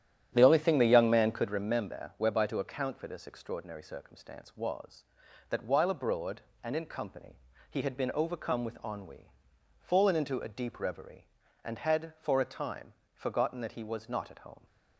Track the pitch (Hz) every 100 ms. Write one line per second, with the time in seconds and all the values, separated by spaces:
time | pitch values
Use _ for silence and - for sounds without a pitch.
0 | _ _ _ 123 127 156 165 151 117 120
1 | 117 113 110 - 107 101 104 117 101 -
2 | - - 110 107 104 110 95 - 135 131
3 | 87 90 - - - 90 85 80 - 73
4 | - - - 73 - - 113 69 - -
5 | _ _ - - _ 117 110 139 180 165
6 | 120 90 87 104 - _ 117 147 160 -
7 | 104 - - - - - - 139 135 123
8 | 127 - 160 170 - 123 117 - 113 104
9 | 87 64 - _ _ _ _ _ - 185
10 | 202 170 139 131 123 104 120 - 95 87
11 | - - _ _ _ _ - 110 156 160
12 | 160 - - 135 123 - 139 - - _
13 | _ _ 120 113 123 127 113 - 107 113
14 | 110 120 - - - - - _ _